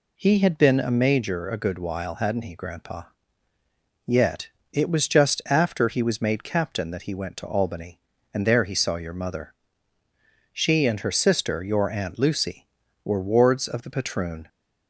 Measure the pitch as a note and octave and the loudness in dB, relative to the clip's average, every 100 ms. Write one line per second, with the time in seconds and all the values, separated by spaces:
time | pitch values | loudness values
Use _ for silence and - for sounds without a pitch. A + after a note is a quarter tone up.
0 | _ _ G3 G#3 F#3+ D#3+ C#3+ C3 B2+ A#2+ | _ _ 2 4 4 6 6 6 0 2
1 | B2+ C#3 G#2+ F2+ F2+ G#2+ G#2 F2+ E2+ E2 | 2 2 0 -4 -4 -4 -4 -4 -6 -4
2 | F2 E2 G#2+ A2+ F#2 E2 F#2 E2 - - | -6 -4 -4 -4 -8 -10 -10 -10 -12 -12
3 | - _ _ _ _ _ _ _ _ _ | -12 _ _ _ _ _ _ _ _ _
4 | - A#2+ G2+ E2 - _ _ D3 D#3 D#3+ | 0 2 2 0 -14 _ _ -2 0 -2
5 | - D#3 C#3+ - - C#3+ F3 - A#2 B2+ | 4 4 4 0 0 0 0 0 0 2
6 | A#2 G#2 A2 A2 - E3+ D#3+ - E2 E2+ | -2 0 -2 -2 -2 -4 -2 -4 -6 -6
7 | - F#2+ E2 - F2+ G2 F#2 F2 E2+ - | -8 -8 -8 -8 -4 0 0 -2 -12 -18
8 | _ _ _ G#2 G2+ A#2 F#2+ F#2+ - E2+ | _ _ _ -2 2 2 2 -2 -2 -2
9 | E2 F2+ F2+ F2 D#2 _ _ _ _ _ | -6 -6 -6 -6 -12 _ _ _ _ _
10 | _ _ _ _ _ - - D#3+ C3+ G#2 | _ _ _ _ _ -4 0 2 2 0
11 | G#2 - G3+ F#3 - E2 F#2+ G#2+ G2+ G#2 | -2 2 2 2 -2 -6 -2 0 0 -2
12 | F#2 A2+ C#3+ D#3 - - _ _ _ _ | -6 0 0 0 -4 -8 _ _ _ _
13 | - G2+ F#2+ A2+ B2 C3 - B2 C3 C3+ | -4 -4 2 6 6 4 -4 -8 -6 -8
14 | - - F2 D#2+ E2 _ _ _ | -4 -4 -4 -8 -14 _ _ _